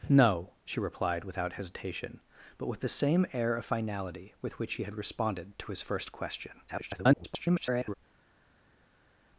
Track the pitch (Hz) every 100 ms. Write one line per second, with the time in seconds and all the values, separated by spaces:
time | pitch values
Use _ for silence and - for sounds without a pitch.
0 | - 139 117 87 92 _ - - 98 -
1 | 90 87 92 92 90 - 92 - 95 -
2 | - - _ - - - 127 113 127 -
3 | 143 175 185 127 117 117 - 117 110 101
4 | 95 87 95 _ 117 - 110 - 101 107
5 | - - 110 92 95 - - 98 - 98
6 | - - 87 - - - - 98 - -
7 | 107 143 - - - 175 - 123 117 98
8 | _ _ _ _ _ _ _ _ _ _
9 | _ _ _